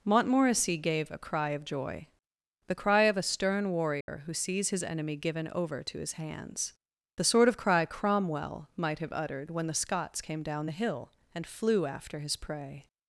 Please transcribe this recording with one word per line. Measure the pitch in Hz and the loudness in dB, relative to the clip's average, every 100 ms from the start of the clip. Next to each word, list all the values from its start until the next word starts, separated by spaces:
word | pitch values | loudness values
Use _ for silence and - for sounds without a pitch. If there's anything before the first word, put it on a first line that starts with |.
Montmorency | 208 220 240 262 262 226 - 165 | 6 4 6 4 4 4 2 0
gave | 165 156 151 | 0 0 -2
a | - | -8
cry | - 160 147 | -4 -2 0
of | 147 151 | -2 -4
joy, | 143 135 85 - _ _ _ _ _ _ | -4 -4 -6 -12 _ _ _ _ _ _
the | |
cry | 185 202 208 | -2 4 6
of | 214 196 | 6 4
a | |
stern | - - 190 196 202 | -2 0 0 2 0
warrior | 170 160 143 - - 151 | 0 0 -2 -4 -10 -6
who | |
sees | 160 - 190 190 | -4 -2 -2 0
his | 190 | -2
enemy | - 160 151 147 | -2 -4 -4 -2
given | 165 160 160 | -4 -4 -4
over | - 170 139 | -4 -4 -4
to | 147 156 | -8 -8
his | 151 | -8
hands, | - 156 151 - - - _ _ _ _ - | -6 -8 -8 -10 -6 -6 _ _ _ _ 0
the | |
sort | 175 233 240 | 4 8 8
of | 214 | 6
cry | 214 175 | 4 4
Cromwell | 160 - 208 202 185 147 139 - 151 - | 4 0 2 2 2 -2 -4 -10 -12 -4
might | 160 156 | -2 -2
have | 156 | -4
uttered | - 156 135 151 | -4 -4 -6 -6
when | 165 160 | -4 -2
the | |
Scots | 151 - 185 160 - | -2 -2 -2 -2 -8
came | - 156 | -6 -6
down | 156 151 | -4 -2
the | 156 | -4
hill, | 156 233 139 117 _ _ | -2 -2 -2 -8 _ _
and | 175 165 | -10 -10
flew | - 220 214 | 0 4 4
after | 147 139 - 151 | 2 -4 -10 -8
his | 147 | -6
prey. | - - 151 139 143 - _ | -6 -6 -8 -8 -14 -18 _